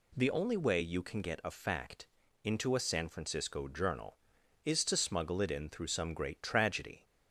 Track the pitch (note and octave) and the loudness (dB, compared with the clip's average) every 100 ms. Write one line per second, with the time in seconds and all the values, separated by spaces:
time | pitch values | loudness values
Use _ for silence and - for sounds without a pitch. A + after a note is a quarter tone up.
0 | _ - B2+ - A3 G#3+ C#3 F2 E2+ F2 | _ 2 2 4 0 2 4 4 2 -2
1 | - G#2+ E2+ D#2 E2 - - E2 - - | -2 -4 -2 -4 -6 -4 -2 -2 -4 -16
2 | - _ _ _ A2 A2 C3+ B2+ - E2 | -18 _ _ _ -2 0 2 2 2 0
3 | E2 - D#2+ D#2 - D2+ C#2 C2+ F#2 C2 | -2 -6 -4 -4 -2 -4 -6 0 0 0
4 | G#1 - _ _ _ _ D3+ D#3+ - F3+ | -8 -14 _ _ _ _ -2 0 2 0
5 | - F2+ E2 F2+ G2+ D2 D2+ - E2 - | 2 0 0 0 2 0 -4 -6 -2 -2
6 | E2 D#2+ C#2+ - - A2+ G#2+ - - - | -2 -2 -4 -4 2 4 4 0 -8 -16
7 | _ _ _ | _ _ _